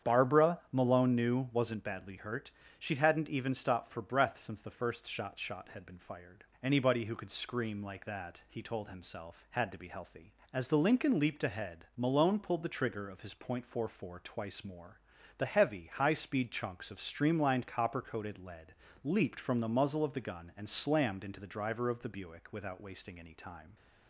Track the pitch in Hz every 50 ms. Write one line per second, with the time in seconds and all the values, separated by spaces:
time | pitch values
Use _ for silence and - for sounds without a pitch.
0 | _ 120 117 123 131 127 147 151 156 170 175 - _ _ - 131 127 120 127 127
1 | 127 127 123 120 117 120 123 127 135 123 113 120 120 107 110 104 - 104 98 92
2 | 90 101 95 90 - 107 113 143 - - _ - - - - _ - - 160 127
3 | 151 160 156 156 151 - 151 135 123 135 131 - - 139 123 120 - - - 120
4 | 98 - 123 135 135 131 - - - - 110 101 - - - - 123 120 113 -
5 | - - - - 104 95 - - - - 104 92 - - - 107 90 - 92 87
6 | - - 101 87 87 87 90 - - _ _ _ - 131 143 139 123 131 123 120
7 | 113 107 113 - 110 98 - - - - 123 120 117 110 104 101 101 98 98 92
8 | - 107 104 98 90 87 - - - _ - 120 110 - 117 110 104 101 95 92
9 | 87 - - 90 82 85 - - - _ - 123 117 95 95 85 90 87 - 92
10 | 87 - - 85 82 98 _ _ - _ - 131 123 - 156 147 151 202 254 247
11 | - 302 240 156 143 156 151 - - 127 95 110 104 90 82 82 - _ _ 120
12 | 120 127 135 143 156 180 208 208 208 - 175 160 165 156 - - 135 120 - 101
13 | 101 98 92 - - 101 - _ - - 123 123 120 - - 123 113 107 - -
14 | 101 90 87 87 _ - - - 104 101 - - - 98 90 85 85 90 95 _
15 | _ _ _ - - - - - 131 120 - 202 202 131 104 90 85 - - -
16 | 135 147 156 - - - - 135 123 110 - - - 98 90 - - - 101 -
17 | - - - - 143 151 170 160 147 139 131 127 117 - - - 117 117 - -
18 | - - - 113 104 107 101 92 90 92 85 82 78 - - _ - - - -
19 | - 139 180 220 165 120 - - - - 127 120 113 110 113 127 143 143 143 156
20 | 151 143 139 135 107 110 92 85 85 85 - 101 104 101 - - - 143 151 156
21 | 139 113 95 95 98 101 98 98 98 90 - 107 104 110 113 113 120 120 120 113
22 | - 117 95 98 92 82 82 85 _ - - 104 95 98 92 - 101 98 95 -
23 | - - 90 85 85 82 78 - - 95 85 80 78 90 107 _ _ - _ _
24 | _